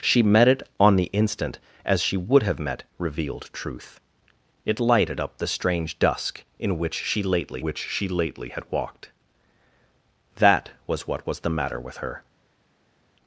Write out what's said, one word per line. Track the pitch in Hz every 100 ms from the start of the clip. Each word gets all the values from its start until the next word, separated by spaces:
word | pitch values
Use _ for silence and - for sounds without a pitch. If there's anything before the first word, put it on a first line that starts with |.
She | - 123
met | 107 107 123
it | 131 - _
on | 104
the | 95 87
instant | 101 110 - 73 - _ _
as | - 95
she | - 95
would | 92 135
have | 107 78
met | 71 65 - _
revealed | 85 76 73 64 -
truth; | - - 62 - - _ _ _ _ _ _
it | - 110
lighted | 120 117 80 71
up | 80 _
the |
strange | 85 - 90 87 80 -
dusk | 90 - - - _ _
in | 107 85
which | 82
she | - - 107
lately | 95 90 78 65
which | 78 -
she | - - 98
lately | 90 82 - 62
had | - -
walked. | 76 62 _ - _ _ _ _ _ _ _ _ _ _ _ _ -
THAT | 101 90 - - -
was | 80 -
what | 76 -
was | 78
the | 85
matter | 80 69 60
with | 62 -
her. | 65 - _ _ _ _ _ _ _ _ _ _